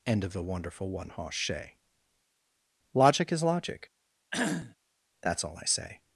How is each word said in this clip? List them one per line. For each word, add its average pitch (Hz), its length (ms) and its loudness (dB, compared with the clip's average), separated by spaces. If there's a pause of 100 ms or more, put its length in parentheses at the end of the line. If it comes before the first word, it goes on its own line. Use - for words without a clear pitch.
End 107 180 4
of 92 100 -4
the 92 100 -4
wonderful 90 460 -4
one 87 200 -6
hoss - 240 -8
shay. - 440 -4 (1160)
Logic 139 380 6
is 165 120 0
logic. - 480 -2 (1300)
That's 85 220 -2
all 78 160 -8
I - 60 -16
say. - 340 -2 (160)